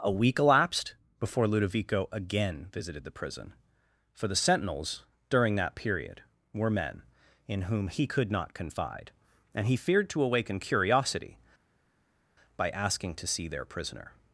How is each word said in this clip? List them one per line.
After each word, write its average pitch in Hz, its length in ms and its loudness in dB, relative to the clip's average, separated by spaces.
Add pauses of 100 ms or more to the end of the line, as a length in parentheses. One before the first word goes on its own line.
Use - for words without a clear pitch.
A 101 60 2
week 113 300 2
elapsed, 147 560 4 (240)
before 113 280 2
Ludovico 104 640 2
again 95 640 -2
visited 76 300 -8
the 76 100 -12
prison; 64 400 -8 (640)
for - 120 -4
the 98 80 -2
sentinels, 85 680 0 (260)
during 120 240 4
that 98 220 0
period, 69 480 -4 (300)
were 110 180 0
men, 78 320 -2 (440)
in 98 160 -2
whom 101 240 0
he 135 200 0
could 120 260 -2
not 92 220 -2
confide, 78 580 -8 (420)
and 107 140 0
he 127 80 4
feared 185 360 2
to 156 100 0
awaken 120 360 2
curiosity, 113 800 0 (1200)
by 98 140 0
asking 98 460 -2
to 92 100 -10
see 87 200 -4
their 71 200 -8
prisoner. 57 480 -10 (200)